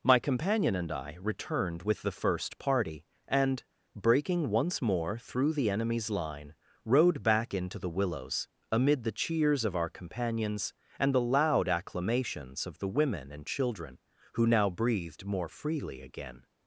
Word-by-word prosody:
My 130 0 +8
companion 155 - +1
and 85 -4 -3
I 75 +1 -6
returned 90 -4 -2
with 105 0 0
the - - -1
first - - -1
party, 105 - 0 0.2
and, 135 -1 +2 0.3
breaking 145 - +3
once 175 -3 +1
more 100 -1 0
through 135 +6 0
the 135 -8 +1
enemy's 115 +2 -1
line, 75 -6 -5 0.3
rode 150 +6 +5
back 110 -1 +3
into 90 -1 -3
the 90 -3 -5
willows, 85 -10 -1 0.2
amid 130 +2 +3
the 115 - -1
cheers 150 +2 +1
of 100 -5 -1
our 85 -1 0
companions 110 +2 -3 0.2
and 140 0 +2
the 120 -2 +3
loud 150 +3 +4
acclamations 90 - -2
of - - -10
the 95 - -2
women 95 - 0
and 75 0 -12
children, 100 - -3 0.3
who 115 0 +3
now 105 -4 +5
breathed 95 -5 -2
more 95 -4 -2
freely 145 - -5
again. 65 -1 -11
110 Hz, 155 wpm, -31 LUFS, 85-130 Hz, 0.3 s, My